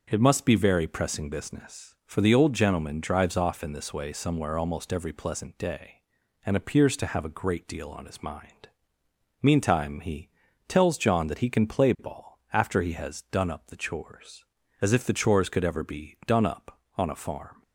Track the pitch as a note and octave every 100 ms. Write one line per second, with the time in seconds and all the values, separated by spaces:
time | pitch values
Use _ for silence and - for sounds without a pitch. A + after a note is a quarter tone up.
0 | - G#2+ B2+ F3+ - G#2+ G2 F2+ D#2+ -
1 | D2+ - D2 D2 - - - - - _
2 | _ - G#2 A#2+ D#3 G#2+ G#2 F2+ D#2 D2+
3 | - F#2 F2+ F#2 F2 - D#2+ C#2 - D#2
4 | D2 D2+ F2 E2+ D2+ D#2+ E2+ D#2 - F#2
5 | D#2+ - - D2+ C2+ - F#2+ C#2+ - _
6 | _ _ _ _ - G2 - D3 C#3 -
7 | F#2+ F#2 D#2 - F#2 E2+ - D#2+ D2 D2
8 | C#2 - D2+ D2+ - _ - _ _ _
9 | _ _ _ _ C3+ D3 - E2+ D2 D2
10 | F#2+ D2 - _ _ _ - F#3 F3+ D3+
11 | - F2+ - - B2 - A2 - C3+ G2+
12 | - - - _ _ G#2 - G2 F2 D#2+
13 | D2 - _ G2 F2+ D2+ _ F2+ - D#2+
14 | - - - - _ _ _ _ G#2 B2
15 | - A2 A#2 G2+ F2+ F#2+ F2 D#2 C#2+ D2+
16 | D2+ _ - A2+ G#2 - - _ _ -
17 | F2+ C#2+ - C#2+ D2+ - _